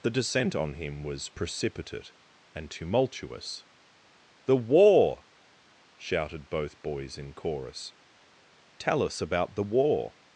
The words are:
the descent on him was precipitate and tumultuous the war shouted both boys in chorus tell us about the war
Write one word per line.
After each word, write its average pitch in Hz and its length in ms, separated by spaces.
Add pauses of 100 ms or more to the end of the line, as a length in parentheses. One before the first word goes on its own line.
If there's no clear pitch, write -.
the 131 80
descent 120 460
on 76 200
him 73 280
was 73 260
precipitate - 880 (400)
and 80 160
tumultuous - 960 (800)
the 131 120
war 127 680 (720)
shouted 78 520
both 76 340
boys 69 360
in 71 160
chorus 69 600 (840)
tell 156 240
us - 180
about 87 360
the 104 80
war 107 540 (160)